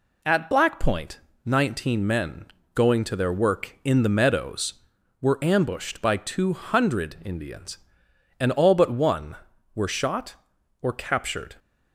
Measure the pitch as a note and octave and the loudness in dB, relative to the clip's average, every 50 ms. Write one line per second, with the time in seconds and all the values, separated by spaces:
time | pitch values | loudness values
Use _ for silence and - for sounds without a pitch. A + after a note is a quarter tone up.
0 | _ _ _ _ _ D#3 E3 D#3+ D#3+ - - C4 D#4+ D#4+ - - - - G2 E2 | _ _ _ _ _ 0 0 0 0 0 2 2 2 2 2 2 2 2 2 0
1 | D2+ - - - _ _ _ _ _ A#2 C3 C3+ C#3+ B2 A2 - - C3+ A#2+ G#2+ | -6 -10 -16 -20 _ _ _ _ _ 0 2 2 2 0 -2 -4 -2 -2 0 0
2 | G2 G2+ A2+ A#2+ F#2+ D#2 - - - - _ _ _ _ _ - A#2 A#2+ A#2+ A2+ | 0 0 0 -2 -2 -6 -8 -14 -18 -20 _ _ _ _ _ 2 4 4 4 2
3 | A2 - A2 F#2 F#2 F2+ F2+ F#2+ A2+ G#2+ F#2+ - - - - _ _ C#3 C3 C3 | 0 -2 -2 -2 -2 -2 0 0 0 0 0 -2 -6 -16 -16 _ _ 2 2 4
4 | A2+ G#2+ G2+ G#2+ A#2+ C#3 - D#2 B1 C#2 - - - - - _ _ _ _ _ | 4 4 2 4 2 2 2 0 -4 -8 -8 -8 -8 -8 -8 _ _ _ _ _
5 | _ _ _ _ B2 C3 C3+ - D3+ D#3+ F#3+ G#3 E3 A2 F2+ - - - - - | _ _ _ _ 0 0 0 2 2 2 2 2 2 0 -2 -8 -8 -12 -10 -2
6 | - A2 G#2+ G2+ - - - - F#3 F#3+ F3 - - - - A#3+ B3 G3+ B2+ G2 | 0 0 0 0 -4 -6 -4 -2 -2 -2 -2 -6 -6 0 0 2 2 2 0 0
7 | D#2+ D2+ - - - G#2 F2+ D#2+ D2+ C#2 A1+ G1+ - - - - _ _ _ _ | -4 -4 -8 -12 -10 -8 -8 -8 -8 -10 -14 -14 -14 -16 -16 -18 _ _ _ _
8 | _ _ _ _ _ _ _ _ - B2 C3 - D#3+ F#3+ F#3+ F3 F3 - A#2+ A#2+ | _ _ _ _ _ _ _ _ -2 0 2 4 6 6 6 6 4 2 2 0
9 | D3+ D#3 G2 D#2 D2 D2+ D#2+ - - _ _ _ _ _ _ G#2+ G#2 F2+ - - | 0 0 0 -2 -6 -14 -16 -18 -20 _ _ _ _ _ _ -4 -4 -2 -2 -2
10 | - C3 F3 B3 C4 - - _ _ _ _ _ _ _ _ _ - B2+ A#2+ - | -2 -2 -2 -4 -8 -10 -20 _ _ _ _ _ _ _ _ _ -6 -6 -6 -6
11 | - - C#3 B2 - - - - - - - _ _ _ _ _ _ _ | -4 -4 -4 -2 -2 -6 -10 -10 -10 -12 -20 _ _ _ _ _ _ _